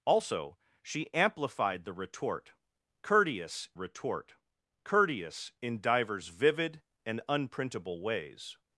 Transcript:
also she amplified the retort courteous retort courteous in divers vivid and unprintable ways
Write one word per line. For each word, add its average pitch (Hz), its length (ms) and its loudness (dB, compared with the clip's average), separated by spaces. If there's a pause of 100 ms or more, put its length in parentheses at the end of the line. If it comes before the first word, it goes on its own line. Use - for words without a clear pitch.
also 98 520 2 (260)
she - 300 -6
amplified 127 720 0
the 98 80 -8
retort 92 580 -6 (500)
courteous 147 720 2
retort 92 600 -6 (500)
courteous 147 800 2
in 120 180 -2
divers 107 480 2
vivid 151 540 2 (240)
and 113 220 -2
unprintable 123 720 -2
ways 90 560 -6 (200)